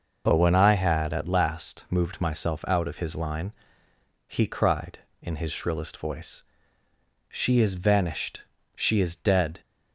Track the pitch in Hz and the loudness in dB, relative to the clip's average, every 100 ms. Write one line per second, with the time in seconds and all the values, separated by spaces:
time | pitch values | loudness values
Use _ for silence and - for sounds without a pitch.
0 | _ _ - 82 87 90 101 101 92 80 | _ _ 0 4 4 6 4 4 2 0
1 | 78 80 85 90 80 78 - - - 90 | 0 -4 -2 0 0 -2 -8 -8 -2 0
2 | 85 - 82 78 85 78 - 90 82 78 | 0 -2 -4 -2 -4 -4 -2 -2 -2 -4
3 | 80 80 78 78 95 - _ _ _ _ | -6 -4 -4 -4 -6 -10 _ _ _ _
4 | _ _ _ - 107 - 101 78 80 - | _ _ _ -2 -2 2 0 0 -4 -14
5 | _ _ 87 76 80 - 87 80 78 - | _ _ -6 -4 -4 -4 -4 -4 -6 -6
6 | 78 73 - - _ _ _ _ _ _ | -6 -6 -8 -10 _ _ _ _ _ _
7 | _ _ _ - - 123 107 92 101 104 | _ _ _ -6 0 2 2 2 4 4
8 | 87 - - - - _ _ - - 107 | 2 -4 -8 -10 -20 _ _ -6 0 2
9 | 87 - 107 92 82 82 _ _ _ | 0 0 2 2 2 -6 _ _ _